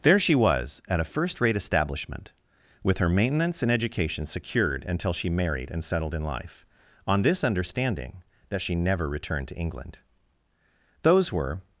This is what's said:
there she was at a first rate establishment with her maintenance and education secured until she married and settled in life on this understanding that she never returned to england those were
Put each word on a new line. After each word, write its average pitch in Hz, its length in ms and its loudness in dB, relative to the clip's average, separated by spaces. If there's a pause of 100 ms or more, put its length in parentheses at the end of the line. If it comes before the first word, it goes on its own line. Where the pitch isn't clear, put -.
there 185 160 6
she 170 160 4
was 78 520 2
at 90 120 2
a 80 60 0
first 165 340 -4
rate 113 160 2
establishment 76 760 -2 (500)
with 95 140 2
her 90 120 4
maintenance 135 520 2
and 117 100 2
education 110 540 -2
secured 76 640 -2
until 90 260 -2
she - 160 -2
married 85 400 -2
and 82 140 -4
settled 80 320 -2
in 78 80 -4
life - 420 -8 (400)
on 101 160 2
this 160 220 2
understanding 90 800 -2 (260)
that 95 120 -4
she - 120 -2
never 85 340 0
returned 71 420 -4
to - 60 -12
england 80 440 -6 (1040)
those 180 280 6
were 80 300 -2 (200)